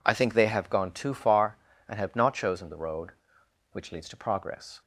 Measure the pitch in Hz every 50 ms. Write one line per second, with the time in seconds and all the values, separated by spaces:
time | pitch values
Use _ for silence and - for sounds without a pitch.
0 | _ - 110 - 127 117 - 117 110 107 113 104 92 - - 98 95 92 - -
1 | - 139 135 - - 117 107 104 104 104 - _ _ _ _ _ _ - 110 104
2 | 101 90 - 120 117 135 - - - 98 92 87 92 80 78 80 80 80 80 80
3 | 85 - - _ _ _ _ _ _ _ _ _ _ _ _ 92 - - 87 82
4 | 78 - - _ - 117 104 95 - - - - - - - - _